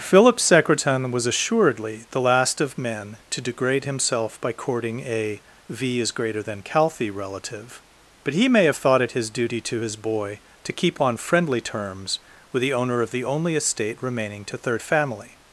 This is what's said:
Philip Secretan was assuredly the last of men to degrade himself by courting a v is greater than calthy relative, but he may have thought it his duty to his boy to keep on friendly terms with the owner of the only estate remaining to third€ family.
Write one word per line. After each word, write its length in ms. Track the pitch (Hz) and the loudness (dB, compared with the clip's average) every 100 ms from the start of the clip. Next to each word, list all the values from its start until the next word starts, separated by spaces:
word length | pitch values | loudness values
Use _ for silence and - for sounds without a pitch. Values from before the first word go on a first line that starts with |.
Philip 380 | - 190 240 233 | 8 8 8 6
Secretan 720 | - 170 151 147 147 131 131 | 6 6 6 2 2 0 0
was 160 | 123 120 | 0 0
assuredly 760 | 113 - 226 175 107 107 110 117 | -2 0 4 4 2 -8 -10 -6
the 100 | 135 | 0
last 400 | 127 127 127 - | 4 4 4 0
of 180 | 143 - | -4 -2
men 400 | 123 107 104 110 _ | -6 -6 -10 -16 _
to 100 | - | -6
degrade 460 | 123 - 127 135 | -6 -2 0 0
himself 560 | 135 135 - 123 110 - | -2 -2 0 0 -2 -4
by 100 | 127 | -6
courting 500 | 110 - 120 113 117 | -4 -4 -2 -4 -6
a 400 | 139 113 107 101 - - - | -4 -4 -4 -6 -14 -20 -14
v 320 | 113 131 123 | -6 -2 -2
is 100 | 113 | -2
greater 300 | - 113 107 | -4 -4 -4
than 220 | 104 101 | -6 -10
calthy 480 | - 156 160 - 113 | -2 0 0 -2 -6
relative, 720 | 98 98 98 - 107 120 - _ _ _ _ | -6 -8 -10 -10 -12 -14 -20 _ _ _ _
but 100 | - | -4
he 160 | 147 262 | 2 4
may 160 | 233 | 6
have 100 | 165 | 4
thought 280 | 135 139 131 | 4 4 4
it 80 | 120 | 2
his 180 | 131 110 | -2 -4
duty 320 | 117 117 120 | -4 -2 -4
to 180 | - 117 | -4 -6
his 160 | 113 107 | -6 -6
boy 440 | 110 110 101 104 - - | -4 -4 -4 -10 -18 -12
to 100 | - | -10
keep 280 | - 175 - | -2 -2 2
on 160 | 135 117 | 0 0
friendly 440 | - 170 165 120 | 2 2 2 -2
terms 600 | - 113 101 92 95 - - - - | -2 -6 -8 -8 -8 -10 -10 -20 -6
with 100 | 131 | -2
the 100 | 131 | 0
owner 300 | 123 123 120 | 0 0 0
of 80 | 113 | -2
the 140 | 123 | -2
only 320 | 123 147 170 151 | -2 -2 0 0
estate 440 | - - 107 117 | -2 -2 -4 -4
remaining 440 | 127 123 104 104 | -6 -4 -6 -8
to 120 | 101 123 | -10 -8
third€ 240 | - 113 | -4 -4
family. 580 | - 160 143 104 - - _ | 0 0 0 -6 -14 -20 _